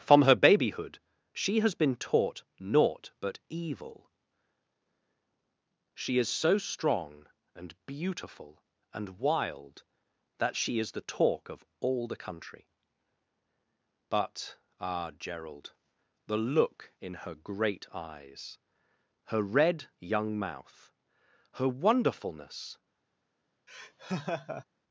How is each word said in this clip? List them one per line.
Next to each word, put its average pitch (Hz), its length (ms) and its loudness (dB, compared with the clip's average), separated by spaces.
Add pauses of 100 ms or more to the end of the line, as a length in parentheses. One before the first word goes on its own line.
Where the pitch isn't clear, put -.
From 143 220 10
her 127 120 10
babyhood 113 600 4 (340)
she - 280 0
has 208 160 0
been 135 200 2
taught 110 460 0 (160)
naught 101 640 2
but 98 180 -6 (120)
evil. 147 600 -8 (1800)
She 127 240 -2
is 120 120 2
so 175 280 2
strong 78 680 -2 (280)
and 87 200 -12 (120)
beautiful 139 760 -10 (320)
and 98 260 -8
wild 92 640 -4 (540)
that 120 180 0
she 117 240 -2
is 110 120 -4
the 98 120 -8
talk - 460 0
of 78 160 -14 (160)
all 123 260 -2
the 107 80 -6
country. - 500 -14 (1400)
But, - 480 -4 (240)
ah, 87 400 -4
Gerald, 80 540 -10 (540)
the 107 100 -2
look 127 540 0 (100)
in 90 120 -8 (120)
her 87 100 -8
great 98 580 -4
eyes 76 640 -12 (680)
her 110 160 0
red 147 460 2 (120)
young 107 380 -2
mouth 82 540 -8 (640)
her 131 120 0
wonderfulness! 131 1120 -2 (2000)